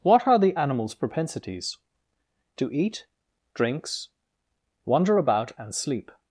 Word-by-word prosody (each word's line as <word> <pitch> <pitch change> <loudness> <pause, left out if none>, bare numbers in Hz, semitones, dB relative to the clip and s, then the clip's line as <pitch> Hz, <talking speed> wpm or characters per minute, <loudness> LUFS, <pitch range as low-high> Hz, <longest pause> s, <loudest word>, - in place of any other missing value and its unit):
What 240 +7 +7
are 245 -2 +8
the 190 -2 +4
animals' 120 -6 -1
propensities? 110 - -5 0.8
To - - -2
eat, 210 - -2 0.5
drinks, - - -2 0.8
wander 205 +2 +4
about 115 - +2
and 105 -3 -11
sleep. - - -3
160 Hz, 115 wpm, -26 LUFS, -, 0.8 s, are